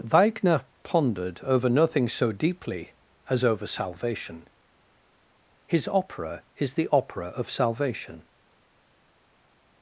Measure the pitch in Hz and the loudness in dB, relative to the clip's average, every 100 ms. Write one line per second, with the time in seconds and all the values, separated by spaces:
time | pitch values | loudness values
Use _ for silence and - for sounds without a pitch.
0 | 117 160 214 220 180 156 - _ - 170 | 4 4 4 2 2 2 0 _ 0 2
1 | 135 95 92 87 - 131 127 123 160 143 | 2 0 -6 -6 0 2 4 4 4 4
2 | 120 - 117 104 165 180 - 92 85 _ | 0 2 0 2 -2 -2 -8 -8 -10 _
3 | _ _ - 131 120 107 101 - 98 85 | _ _ -4 2 2 2 -4 -4 -6 -4
4 | 120 110 - 82 - _ _ _ _ _ | -6 -6 -8 -14 -18 _ _ _ _ _
5 | _ _ _ _ _ _ _ 165 - 196 | _ _ _ _ _ _ _ -2 0 -2
6 | - - 80 80 _ - 135 - 156 139 | -2 -8 -8 -8 _ -6 -4 -2 2 2
7 | - - 87 - 117 - 120 117 143 113 | 0 -10 -8 -6 -6 0 -2 0 -4 -4
8 | - 78 - _ _ _ _ _ _ _ | -12 -16 -20 _ _ _ _ _ _ _
9 | _ _ _ _ _ _ _ _ | _ _ _ _ _ _ _ _